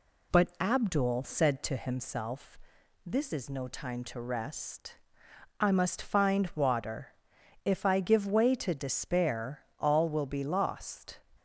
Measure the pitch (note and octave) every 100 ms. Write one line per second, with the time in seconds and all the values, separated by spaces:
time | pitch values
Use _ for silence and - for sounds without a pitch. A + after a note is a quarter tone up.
0 | _ _ _ F3 F3 - F#3+ B3+ G#3+ D3+
1 | B2 A#2+ C3+ - D#3 C3+ - C3+ - B2+
2 | - B2+ A2 C3+ - - - _ _ _
3 | - A#3 D4 D3+ B2+ C3+ B2+ - C3 B2
4 | B2 B2+ A#2+ A#2+ A#2 - - - - -
5 | _ _ - - - _ G#3 F#3+ F3+ -
6 | - G#3 G3 G3 F#3 - C3+ A#2+ A2+ A2+
7 | C3 _ _ _ - - - F#3+ G3 F#3+
8 | F3+ G#3+ G3+ G#3 A#3+ B3+ - D3+ C3+ -
9 | - F3+ E3 A2+ A#2 D3 _ _ D3 D3+
10 | E3 D3+ C#3 C#3+ C#3 F#3 F3+ - - -
11 | - - _ -